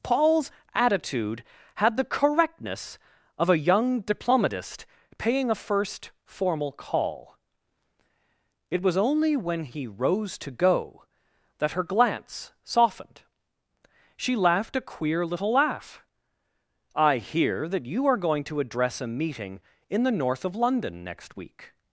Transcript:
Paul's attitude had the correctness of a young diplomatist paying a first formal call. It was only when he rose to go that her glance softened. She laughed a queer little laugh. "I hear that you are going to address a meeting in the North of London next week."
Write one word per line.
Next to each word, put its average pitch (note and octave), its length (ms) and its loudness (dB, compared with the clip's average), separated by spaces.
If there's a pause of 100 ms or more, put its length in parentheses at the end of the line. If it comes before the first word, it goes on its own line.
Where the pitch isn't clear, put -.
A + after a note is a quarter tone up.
Paul's D4+ 480 4 (220)
attitude C3 680 0 (320)
had A3 220 2
the C4 100 0
correctness - 920 -2 (400)
of E3+ 120 2
a F3 100 6
young A3 420 2
diplomatist F#3 840 -2 (320)
paying B3+ 340 0
a G#3+ 40 2
first - 560 -4 (140)
formal D#3 460 -2
call. E2 680 -4 (1300)
It F3+ 100 -2
was F3+ 160 2
only D4+ 380 2
when E3+ 300 -2
he C3 220 -8
rose D3 520 -2
to - 120 -10
go B2 540 0 (520)
that D3+ 140 0
her F3+ 120 -4
glance F#3+ 680 0 (100)
softened. - 600 0 (920)
She B3+ 200 -2
laughed F#3 400 2
a B3+ 60 0
queer D#3+ 440 -2
little F3 260 -2
laugh. B3+ 520 -2 (920)
"I D3+ 220 4
hear B2 500 0
that E3+ 180 -4
you G3 200 -2
are C4 120 4
going D#3 280 0
to D3+ 140 -4
address B2 420 -2
a B2 60 -4
meeting A#2 540 -6 (280)
in G#3+ 140 0
the B3+ 80 2
North C3 340 0
of F3+ 100 -4
London A3 480 -2
next - 320 -12
week." - 380 -14 (200)